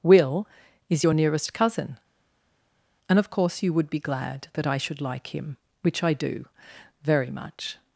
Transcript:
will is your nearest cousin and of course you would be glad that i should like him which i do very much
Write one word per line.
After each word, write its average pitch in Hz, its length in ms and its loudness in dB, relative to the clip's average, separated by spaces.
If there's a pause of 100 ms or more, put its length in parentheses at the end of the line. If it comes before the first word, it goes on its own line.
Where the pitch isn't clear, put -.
will 170 440 6 (420)
is 165 160 0
your 165 100 4
nearest 156 420 0
cousin 185 440 -2 (1120)
and 185 100 4
of 202 120 0
course 175 320 -2
you 180 120 0
would 156 160 0
be 156 100 -4
glad 131 540 -8
that 156 120 -4
i 139 120 -2
should 139 240 -8
like 127 320 -8
him 147 240 -10 (240)
which - 220 -2
i 165 100 2
do 131 320 -6 (560)
very 143 280 0
much - 480 -12 (180)